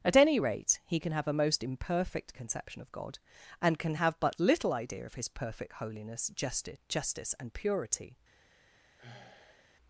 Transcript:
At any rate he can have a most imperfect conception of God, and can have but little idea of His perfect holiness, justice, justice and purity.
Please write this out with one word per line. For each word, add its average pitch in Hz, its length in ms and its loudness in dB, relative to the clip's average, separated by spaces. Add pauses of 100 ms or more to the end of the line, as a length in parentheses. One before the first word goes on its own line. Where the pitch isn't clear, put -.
At 175 120 2
any 285 240 10
rate 107 460 0
he 165 140 0
can 160 120 -2
have 156 160 -2
a 147 60 0
most 151 300 2
imperfect 170 720 -4
conception - 480 -10
of - 100 -16
God, - 280 -10 (420)
and 165 160 4
can 156 180 -2
have 160 280 2
but 151 180 2
little 208 340 4
idea 117 320 -4
of 113 100 -12
His 123 140 -6
perfect - 440 -6
holiness, 110 640 -6
justice, - 420 -4 (120)
justice - 500 -4
and 120 140 -10
purity. - 680 -2 (1700)